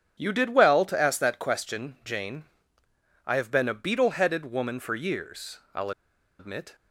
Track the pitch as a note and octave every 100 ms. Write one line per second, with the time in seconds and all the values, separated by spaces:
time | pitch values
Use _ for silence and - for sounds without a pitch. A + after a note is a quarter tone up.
0 | _ _ E3+ G#3 B3+ B3+ F3+ D3 F#3 -
1 | D3 - B2+ - C#3 A2+ - A2 C3+ -
2 | - A2+ G2 C#3+ D3+ _ _ _ _ _
3 | _ _ - C3 A2+ C3+ B2 A2 F3 A#3+
4 | B3 E3 F3+ E3 C#3+ B2+ A#2+ B2 - A2+
5 | F3+ B2 E2 - - - _ - G2+ G2
6 | _ _ _ _ G2 G#2+ - _ _